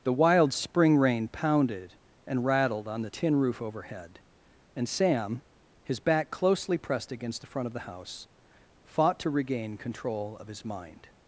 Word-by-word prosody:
The 130 Hz, -, +1 dB
wild 160 Hz, 0 st, +6 dB
spring 160 Hz, +1 st, +4 dB
rain 120 Hz, -5 st, +3 dB
pounded 130 Hz, -, 0 dB, 0.3 s
and 125 Hz, -2 st, -2 dB
rattled 130 Hz, -5 st, +1 dB
on 110 Hz, +1 st, -5 dB
the 105 Hz, -, -9 dB
tin 160 Hz, -, 0 dB
roof 130 Hz, -3 st, +1 dB
overhead, 110 Hz, -3 st, -11 dB, 0.5 s
and 120 Hz, -, -3 dB
Sam, 120 Hz, -, 0 dB, 0.4 s
his 130 Hz, -5 st, -4 dB
back 155 Hz, -1 st, +1 dB
closely 185 Hz, -1 st, +1 dB
pressed 130 Hz, -7 st, -5 dB
against 120 Hz, -2 st, -7 dB
the -, -, -17 dB
front 130 Hz, -3 st, -5 dB
of 115 Hz, -, -9 dB
the 120 Hz, -, -8 dB
house, 90 Hz, 0 st, -12 dB, 0.6 s
fought 160 Hz, +3 st, +2 dB
to 165 Hz, -, -2 dB
regain 130 Hz, -7 st, -3 dB
control 110 Hz, -2 st, -7 dB
of -, -, -16 dB
his 105 Hz, -2 st, -13 dB
mind. 90 Hz, -7 st, -12 dB
125 Hz, 165 wpm, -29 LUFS, 110-150 Hz, 0.6 s, wild